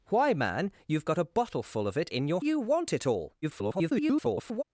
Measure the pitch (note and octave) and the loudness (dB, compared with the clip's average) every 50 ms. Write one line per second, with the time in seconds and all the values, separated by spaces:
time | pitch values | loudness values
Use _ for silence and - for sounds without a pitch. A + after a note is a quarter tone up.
0 | _ - F#3+ A#3 C#4+ D4 A3 D3 B2 G2 F2 A#2+ F#3 G3+ - - - - D3+ D#3 | _ 2 2 4 4 4 2 2 0 0 0 -2 -2 -4 -6 -10 -4 -2 -2 -2
1 | - - D#3 F3 E3+ - _ A#3+ A#3+ - - C3 A2 - - A2+ G#2 G2+ F#2+ C#3 | 0 0 0 0 0 0 _ 0 0 0 -2 -6 -6 -2 -2 -2 -2 0 0 -2
2 | E3+ - - B2 C#3 C#3+ E3 F#3 D4 D4+ D#4 D4+ A3+ A3 D4 E4+ E4+ - - C3+ | -2 -2 -2 -2 0 0 0 0 0 0 0 0 2 2 0 0 2 0 -2 0
3 | - C#3 A2+ F#2 D#2 - _ _ D3+ D#3 - - - G#2+ - F#3+ E3 D#3+ C#4 A#3 | 0 0 0 0 -2 -6 _ _ -6 -6 -4 -2 -4 -2 0 0 0 2 2 2
4 | D4 D#4 C#4+ D4+ - A#2 G#2 - - - A3+ A3+ C#4+ _ | 2 2 2 2 2 0 0 0 -4 -6 -6 -6 -6 _